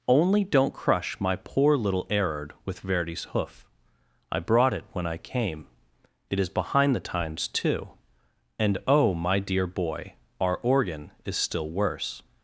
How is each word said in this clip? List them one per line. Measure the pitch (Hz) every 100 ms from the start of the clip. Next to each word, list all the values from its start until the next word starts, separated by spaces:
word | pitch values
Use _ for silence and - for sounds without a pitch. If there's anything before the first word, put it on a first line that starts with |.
| -
Only | 135 180 208
don't | 202 139 135
crush | - - 92 - -
my | 95
poor | 92 - - 147 143
little | 104 92 -
Erard | 104 92 76 73 -
with | - 90
Verdi's | 95 92 85 82
hoof. | - 117 80 - - _ _ _ _ _ _
I | -
brought | 87 113 127
it | 95 -
when | 92 85
I | 82
came. | - 127 104 78 - _ _ _ _ _ _
It | 98
is | 90
behind | - 90 139 139 107
the |
times, | - 90 80 80 -
too. | - 160 92 - - _ _ _ _ _ -
And, | 107 98 -
oh, | 147 117
my | 85 87 98
dear | 95 92 92
boy, | 90 85 78 80 - _ _
our | 92 90
organ | 120 135 104 78 73 _
is | - 92
still | - 87 80
worse. | 85 101 78 - - _ _